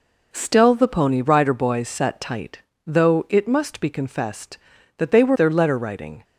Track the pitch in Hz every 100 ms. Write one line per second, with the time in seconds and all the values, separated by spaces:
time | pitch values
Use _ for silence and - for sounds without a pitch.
0 | _ _ _ - - 220 240 240 254 175
1 | 139 131 127 151 139 123 123 120 120 -
2 | 131 - - 117 - - _ _ - 156
3 | 165 160 - 202 202 277 294 - 151 151
4 | 135 - 113 - - - _ _ _ _
5 | 120 226 254 269 160 160 160 127 113 101
6 | 78 78 _